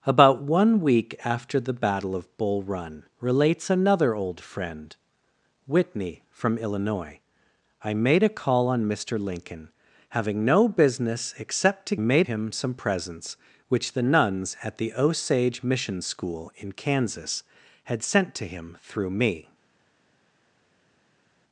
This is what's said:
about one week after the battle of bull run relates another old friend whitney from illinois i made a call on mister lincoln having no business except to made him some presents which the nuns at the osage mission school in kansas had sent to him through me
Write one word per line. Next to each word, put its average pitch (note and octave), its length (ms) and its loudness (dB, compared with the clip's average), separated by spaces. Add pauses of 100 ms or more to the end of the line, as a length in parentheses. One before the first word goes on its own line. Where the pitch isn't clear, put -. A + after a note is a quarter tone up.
about C3+ 340 8
one G3 380 4
week B2+ 440 2
after A#2+ 360 -2
the B2 180 -4
battle G2 380 0
of F2+ 200 -10
bull G2+ 280 -2
run F2 400 -8 (160)
relates C#3 500 2
another F#3 460 4
old F#2 260 -4
friend D#2+ 540 -10 (720)
whitney A#2 640 -2
from A#2 260 0
illinois G2+ 640 -4 (640)
i G#2+ 100 -2
made B2+ 300 4
a G#3+ 120 2
call B2 320 2
on A#2+ 200 0
mister G#2 320 -4
lincoln F2 500 -8 (400)
having G#2+ 340 -2
no E3+ 240 4
business B2+ 680 0
except - 520 -2
to G3+ 80 0
made C3 300 4
him A2 320 -2
some B2+ 220 -4
presents F2 600 -6 (320)
which A#2+ 240 -2
the B2+ 120 -2
nuns A2 600 2
at A2 140 -8
the A2 200 -4
osage C3 680 0
mission B2 380 -2
school E2 540 -8
in G2 160 -12
kansas A2 720 -4 (400)
had A2+ 180 -6
sent F#3 340 0
to G#2 120 -8
him E2+ 340 -12
through F#2+ 300 -4
me F#2+ 380 0 (2000)